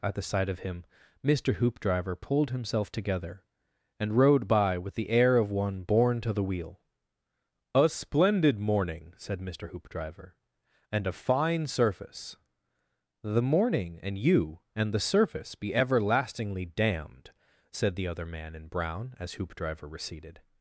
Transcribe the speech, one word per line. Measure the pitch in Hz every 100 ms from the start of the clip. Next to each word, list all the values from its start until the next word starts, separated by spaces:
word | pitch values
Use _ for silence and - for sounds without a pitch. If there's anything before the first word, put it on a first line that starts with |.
At | 101
the | 101
sight | - 98 95
of | 90
him | 95 90 - _ _ _
Mister | 135 147 -
Hoopdriver | 90 120 - 101 90 90
pulled | 90 - 143 139
himself | 127 117 113 101
together, | - 98 92 90 98 _ _ _ _ _ _
and | 107
rode | 110 135 143 98
by | 110 98 90
with | 95
the | - 101
air | 117 127 123
of | 104
one | 101 101 95
born | 90 107 120 120
to | 110
the | 104
wheel. | 98 90 85 - _ _ _ _ _ _ _ _ _
"A | 131 156
splendid | - - 143 185 208 156 107
morning," | 104 104 90 80 82 -
said | - 95
Mister | 95 - 85
Hoopdriver, | - - 87 78 87 - _ _ _ _ _ _
"and | 107 92
a |
fine | - - 131 160 165 151
surface." | - 113 - - - - - _ _ _ _ _ _ _ _
"The | 107 107
morning | 123 160 240 160 87 82
and | 98 98
you | 127 175 80 80 _
and | 110 110
the | 101
surface | - 202 220 - -
be | - 104
everlastingly | 113 127 127 104 123 123 - 104 95 87
damned!" | 92 110 82 73 64 - _ _ _ _
said | - 107 90
the | 90
other | 85 82
man | 80 80
in | 80 80
brown | 87 82 85 127 123
as | 87 -
Hoopdriver | 92 - 82 78 76
receded. | 78 - 80 80 82 _ _